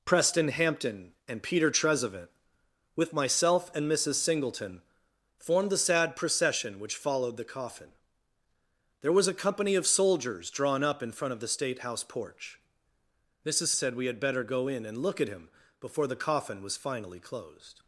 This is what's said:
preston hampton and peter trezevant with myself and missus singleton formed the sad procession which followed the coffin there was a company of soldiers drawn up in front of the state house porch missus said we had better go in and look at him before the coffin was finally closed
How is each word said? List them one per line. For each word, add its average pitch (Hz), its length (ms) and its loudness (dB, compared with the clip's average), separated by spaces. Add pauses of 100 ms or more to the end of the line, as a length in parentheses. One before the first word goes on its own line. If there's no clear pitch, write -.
preston 165 460 4
hampton 127 640 -2 (140)
and 113 160 -8
peter 160 280 4
trezevant 123 560 0 (720)
with 160 160 0
myself 170 600 2
and 151 140 -2
missus 151 340 0
singleton 117 600 -2 (560)
formed 190 320 2
the 190 80 2
sad 165 400 4
procession 139 640 0
which 104 180 -8
followed 127 400 -2
the 117 80 -8
coffin 117 480 -12 (1040)
there 151 140 2
was 190 160 6
a 185 40 -2
company 202 420 2
of 180 120 2
soldiers 123 640 2
drawn 139 340 2
up 143 180 0
in 117 120 -6
front 131 200 -4
of 110 60 -8
the 117 80 -6
state 127 320 -2
house 120 240 -6
porch - 560 -10 (840)
missus 156 260 0
said 127 240 0
we 127 120 -2
had 117 120 -4
better 131 240 0
go 127 240 -2
in 127 160 -4
and 107 140 -8
look 170 220 -2
at 123 100 0
him 87 180 -14 (320)
before 139 280 -2
the 127 80 -4
coffin 127 460 -2
was 101 140 -6
finally 104 440 -8
closed 82 680 -14